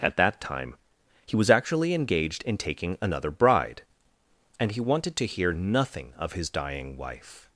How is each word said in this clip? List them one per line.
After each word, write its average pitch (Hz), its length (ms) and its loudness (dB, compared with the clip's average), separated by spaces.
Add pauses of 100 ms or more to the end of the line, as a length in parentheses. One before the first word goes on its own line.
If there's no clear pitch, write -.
At - 140 0
that 92 240 4
time 65 360 -8 (500)
he - 80 -4
was 110 160 6
actually 160 420 4
engaged 87 520 0
in 110 120 0
taking 87 460 -4
another 76 260 -2
bride; 73 540 2 (760)
and 107 120 0
he 110 80 -6
wanted 147 380 0
to 120 100 0
hear 90 260 0
nothing 92 640 -2
of 80 160 -4
his 85 160 -6
dying 69 480 -6
wife. 65 580 -14